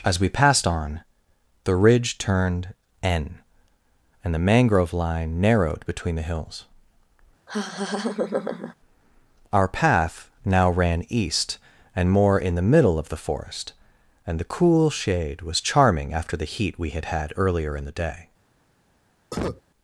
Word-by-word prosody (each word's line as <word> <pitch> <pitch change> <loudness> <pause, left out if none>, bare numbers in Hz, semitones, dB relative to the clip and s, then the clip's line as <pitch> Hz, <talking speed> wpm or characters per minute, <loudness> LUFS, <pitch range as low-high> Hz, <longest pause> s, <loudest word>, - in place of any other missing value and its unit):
As 90 -2 +1
we 95 -2 +2
passed 140 +2 +5
on, 80 -3 -3 0.6
the 95 - +1
ridge 120 +5 +5
turned 95 0 -1 0.3
N. 85 -6 -2 0.9
and 85 - -3
the 80 - -2
mangrove 100 -2 +4
line 80 -1 -3
narrowed 100 -6 +2
between 85 -2 -5
the 80 - -5
hills. 80 -2 -8 2.9
Our 95 -2 +4
path - - +1
now 95 -2 +4
ran 85 -1 0
east 105 -9 -1 0.4
and 90 0 +2
more 100 0 +5
in 90 -2 -2
the 85 - -1
middle 110 - +5
of 80 - -6
the - - -7
forest, - - -7 0.5
and 85 -2 -4
the 85 - -5
cool 165 - +4
shade 85 - -3
was 85 -1 -2
charming 85 - +3
after - - -4
the - - -6
heat - - -4
we 85 -2 -5
had 80 +1 -8
had 75 -1 -4
earlier 85 -6 -1
in 70 - -10
the 70 - -12
day. 80 0 -7
90 Hz, 135 wpm, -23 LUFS, 80-100 Hz, 2.9 s, passed